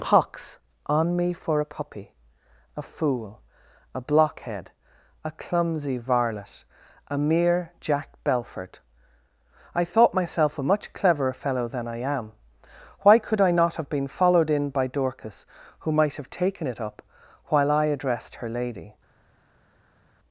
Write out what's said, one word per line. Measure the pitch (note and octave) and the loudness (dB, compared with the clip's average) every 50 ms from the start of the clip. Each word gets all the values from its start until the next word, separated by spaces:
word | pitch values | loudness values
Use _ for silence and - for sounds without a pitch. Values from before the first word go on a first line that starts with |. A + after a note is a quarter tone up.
Pox | - - G#3 G3 - - - - - - - _ _ _ _ _ _ | 2 4 4 4 4 2 -6 -4 -4 -4 -6 _ _ _ _ _ _
on | - D3 D#3 E3 E3+ F3 | 0 0 2 2 0 0
me | F3 F3 F3+ | 0 0 -2
for | F3 - - - D#3 D3+ | -4 -4 -4 -2 0 0
a | D3+ | -2
puppy, | _ - - D3 _ - G#2 G2+ - _ _ _ _ _ _ _ _ _ _ _ _ _ | _ -6 -10 -10 _ -10 -14 -14 -14 _ _ _ _ _ _ _ _ _ _ _ _ _
a | D3 C#3+ | -12 -12
fool, | - - - E3 D3 C3+ A#2+ A2 G2+ A2 - _ _ _ _ _ _ _ _ _ _ _ | -12 -6 -2 0 0 0 -2 -4 -10 -14 -18 _ _ _ _ _ _ _ _ _ _ _
a | C3 | -10
blockhead, | A#2+ - D3 D#3 D#3 D3+ - - - B2+ G#2+ F#2+ F2+ - _ _ _ _ _ _ _ _ _ _ - | -4 2 4 4 4 2 0 -10 -10 -8 -8 -8 -10 -12 _ _ _ _ _ _ _ _ _ _ -10
a | D#3 | -10
clumsy | - - - - F3+ E3+ E3+ E3+ E3 D#3 D3 C#3+ B2+ | -10 -10 -8 -2 0 0 0 0 -2 -2 -2 -4 -4
varlet, | B2 A#2 B2+ B2+ B2 A#2+ A#2 G#2+ G#2 G2 - - - - _ _ - - - - - _ - | -4 0 2 2 2 2 0 -2 -6 -10 -14 -18 -20 -20 _ _ -20 -20 -20 -20 -20 _ -4
a | C#3+ C#3+ | -2 0
mere | D3 D3+ D#3+ E3+ F3 F3 F3 F3+ F3 E3 _ _ | 2 2 2 2 2 2 0 0 -2 -6 _ _
Jack | - - D3 C#3+ C#3+ - - _ _ | -2 -2 -2 -2 -2 -10 -20 _ _
Belford! | D3+ C3 B2 A#2 - - - F#2 - - - _ _ _ _ _ _ _ _ _ _ _ _ _ _ _ _ - - _ | 0 0 0 -2 -6 -10 -12 -12 -12 -14 -20 _ _ _ _ _ _ _ _ _ _ _ _ _ _ _ _ -20 -8 _
I | E3+ F3 | -4 -4
thought | - - A3 A#3 - - | 0 4 4 4 4 4
myself | F#3 F3+ - - - D#3 D3 - | -2 -2 -2 0 0 0 0 0
a | - C3 | -4 0
much | C#3+ G3 G#3 - - _ | 0 0 -2 -2 -12 _
cleverer | - - F#3 D#3+ D3 C#3 C3 B2 | 0 2 2 2 2 0 -2 -2
fellow | - - C#3+ C3 B2+ B2 | -4 -4 -4 -2 -2 -4
than | A#2 B2 B2+ A#2 A#2 | -4 -6 -6 -6 -6
I | A#2 | -6
am! | A#2 B2 C#3 C#3+ B2+ A2 G#2+ - _ _ _ _ _ - - - - - - - _ | -6 -4 -4 -4 -4 -6 -8 -16 _ _ _ _ _ -20 -20 -20 -20 -20 -20 -20 _
Why | - G3+ A3 A#3 | 8 8 8 8
could | - - - F#3 | 6 0 2 2
I | G3 F3+ | 4 4
not | F3 F3 E3+ E3+ - | 4 4 2 2 0
have | - D#3 - | -6 -6 -4
been | D#3+ C#3 C#3 | -4 -4 -4
followed | C3+ - - F#3 F3+ F3+ E3+ D#3+ D3 | -4 0 2 4 4 6 4 4 4
in | D3+ D3 C#3+ C#3+ | 2 0 0 0
by | C3+ C#3 C3 | 0 -2 -2
Dorcas, | B2+ - C#3+ C3+ C3 - - - A2 - - - _ - - - - _ _ | 0 0 -2 -2 -2 -2 -6 -14 -12 -12 -12 -16 _ -20 -20 -20 -20 _ _
who | - D#3 | -4 0
might | D#3 D3+ D#3 D3 - | 2 2 2 2 0
have | - C3+ - | -8 -8 -10
taken | - - F3+ G3 F#3+ - E3 | -4 -2 -2 -2 -2 -2 -6
it | C3+ A#2 - | -6 -4 -4
up, | A2+ G#2+ - - _ _ _ - - - - _ _ | -8 -8 -8 -12 _ _ _ -20 -20 -20 -20 _ _
while | - D#3 D3 C#3+ C#3+ | 0 2 2 4 4
I | D3 D3+ D3+ | 2 2 2
addressed | D3+ D3 C3+ - C3+ A#2+ A2+ - - - | 0 0 -2 0 -2 -2 -2 -4 -10 -10
her | - B2+ A2+ | -8 -8 -6
lady? | A2+ A#2+ B2 B2 A2+ G#2 E2 G#2 - _ _ _ _ _ _ _ _ _ _ _ _ _ _ _ _ _ _ _ _ _ _ _ _ _ _ _ | -4 -4 -4 -6 -6 -10 -14 -14 -18 _ _ _ _ _ _ _ _ _ _ _ _ _ _ _ _ _ _ _ _ _ _ _ _ _ _ _